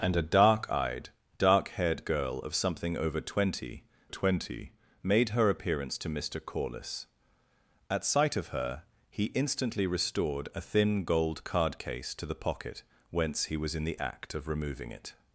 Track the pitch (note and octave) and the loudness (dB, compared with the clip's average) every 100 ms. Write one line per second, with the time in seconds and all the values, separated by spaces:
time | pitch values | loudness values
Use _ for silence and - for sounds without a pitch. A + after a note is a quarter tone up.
0 | F#2 F2 D#2+ F#2+ G#2+ A2 - C#2 B1+ B1+ | 2 2 4 6 8 6 0 -2 -2 -4
1 | - _ _ _ F#2+ G2 - - F2 E2 | -10 _ _ _ 6 6 4 0 0 0
2 | - D2+ C2 B1+ D#2 - F#2+ E2 E2+ D#2 | 0 0 0 -4 -4 -2 -2 -2 -4 -2
3 | D#2 D2 - - G2 - B1 A1+ _ _ | -2 -2 -4 0 0 -2 -8 -12 _ _
4 | _ - F#2+ F2+ - A1 - _ _ _ | _ -2 0 0 -2 -8 -10 _ _ _
5 | F#2+ G#2+ A#2 A#2 G#2+ F#2+ F#2+ D2+ C#2 - | 2 4 4 4 2 2 0 -2 -2 -6
6 | E2 D2+ - - - D#2+ C2+ A#1 - - | -4 -4 -4 -8 -6 -4 -4 -6 -10 -12
7 | - _ _ _ _ _ _ _ _ F#2+ | -14 _ _ _ _ _ _ _ _ -2
8 | - C#3+ D3+ - E2 C2 B1 C2+ _ _ | 2 2 2 0 -4 -4 -4 -6 _ _
9 | _ - G#2+ A#2+ C#3+ - B2 G#2+ F#2 F2 | _ -4 -2 0 -2 -2 -2 0 0 0
10 | - - D#2+ C#2+ C#2+ - - G#2+ G#2+ G#2 | -2 0 0 -2 -4 -8 2 4 4 2
11 | F2 E2 D#2+ D#2 - F2+ D#2+ - - B1 | 2 2 2 -2 -2 2 2 0 -6 -6
12 | - - D2+ D2+ F2 D#2 - - _ _ | -8 -8 -6 -4 -4 -4 -8 -10 _ _
13 | _ E2+ D#2+ D2 - D#2 D#2 D#2+ D#2 - | _ 0 0 0 -4 -2 -2 -2 -2 -2
14 | C2 - - D#2 D2 D2+ D2 C2 A#1+ G#1 | -6 -6 -8 -6 -2 -2 -2 -6 -10 -10
15 | - - _ | -14 -18 _